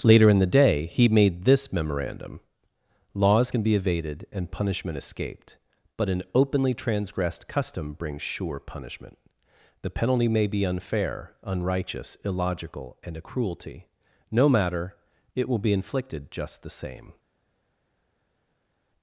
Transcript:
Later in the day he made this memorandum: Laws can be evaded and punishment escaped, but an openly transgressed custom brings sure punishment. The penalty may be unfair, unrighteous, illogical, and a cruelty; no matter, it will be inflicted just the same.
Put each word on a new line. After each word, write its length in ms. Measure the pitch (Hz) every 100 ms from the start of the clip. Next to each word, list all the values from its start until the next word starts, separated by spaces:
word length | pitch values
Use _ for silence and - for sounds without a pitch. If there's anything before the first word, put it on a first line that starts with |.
Later 280 | 113 113 107
in 80 | 101
the 80 | 95
day 400 | 135 135 73 82
he 200 | - 117
made 380 | 107 101 85
this 260 | 101 135 -
memorandum: 680 | 90 78 71 62 50 50 - _ _ _ _ _ _ _
Laws 380 | 101 98 107 127
can 140 | 120
be 120 | 107
evaded 520 | 104 92 85 78 76 -
and 200 | 101 87
punishment 460 | - 101 92 90 73
escaped, 600 | - - 71 50 - _ _ _ _ -
but 120 | 101
an 140 | 90 -
openly 400 | 127 139 139 135
transgressed 760 | 120 - 104 101 - 87 - -
custom 460 | - - - 76
brings 280 | 73 78 71
sure 380 | - - 87 69
punishment. 580 | - 71 62 - 60 _ _ _ _ _ _ _
The 100 | 92
penalty 380 | - 127 127 120
may 180 | 110 104
be 180 | 101
unfair, 720 | 95 90 - 110 87 53 - _
unrighteous, 720 | - 92 90 92 - 64 - -
illogical, 760 | 104 92 90 90 80 78 65 -
and 140 | - 80
a 40 |
cruelty; 680 | - 131 107 85 - 67 - _ _ _ _
no 180 | 110 143
matter, 480 | 117 90 85 90 _ _ _ _
it 140 | - 127
will 80 | 117
be 160 | 104
inflicted 560 | 101 - 139 - 78 71
just 320 | - 73 -
the 160 | 80 -
same. 360 | 73 58 52 - _ _ _ _ _ _ _ _ _ _ _ _ _ _ _ _ _ _